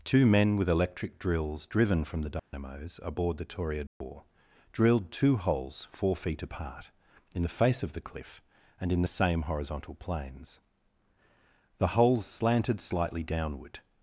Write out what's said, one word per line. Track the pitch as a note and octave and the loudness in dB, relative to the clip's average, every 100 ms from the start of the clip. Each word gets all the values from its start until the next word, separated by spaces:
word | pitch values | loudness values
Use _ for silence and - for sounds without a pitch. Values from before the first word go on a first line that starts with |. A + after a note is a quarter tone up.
Two | - C3 | 4 6
men | B2 G#2 G#2 | 8 8 6
with | G#2 F2+ | 4 4
electric | E2 F2+ - G2 - | 4 2 -2 -10 -4
drills | F#2 E2 D#2 D#2 | 0 0 0 -6
driven | - G#2+ A2+ F2 | -2 2 4 2
from | D2+ E2 | 0 -4
the | D2+ | -4
dynamos | D2 _ C#2 C2+ C#2 D#2+ - | -6 _ -12 -10 -10 -10 -8
aboard | E2+ D#2 F2 D#2+ | -8 -2 -2 -2
the | |
Toreador | E2+ - E2 D2+ C#2+ _ C2 D2 _ _ _ _ _ | -8 -6 -4 -4 -6 _ -14 -14 _ _ _ _ _
drilled | - A2+ A#2+ F2+ | 2 4 4 0
two | - C#3 B2 | 2 2 4
holes | F2 C#2 C2 - - | 2 -2 -4 -12 -14
four | - G2 | -2 0
feet | F#2 F2+ D#2 | 0 -2 -4
apart | D2+ - D2 - - _ _ _ _ | -8 -8 -10 -12 -18 _ _ _ _
in | - | -4
the | E2+ | -2
face | - A#2+ B2 | 2 2 2
of | D#2+ | -4
the | - | -8
cliff | - C2+ - - _ _ _ _ | -10 -14 -14 -20 _ _ _ _
and | F#2 | 0
in | F2 | 2
the | F2+ | 2
same | - F#2 E2 | 2 2 2
horizontal | D2+ D2+ C#2+ D2+ - | -2 -4 -4 -8 -8
planes. | D2 - E2+ C2+ C2 D#2+ - _ _ _ _ _ _ _ _ _ _ _ _ | -14 -6 -6 -6 -14 -18 -20 _ _ _ _ _ _ _ _ _ _ _ _
The | F#2 A2+ | 0 4
holes | A#2+ B2 | 4 4
slanted | - - A2+ A#2+ A#2 G#2+ | -2 0 2 2 0 -2
slightly | - F2 E2+ E2 | -2 -2 -2 -4
downward. | D#2+ E2 D#2 C#2+ - - _ _ | -4 -2 -2 -6 -12 -18 _ _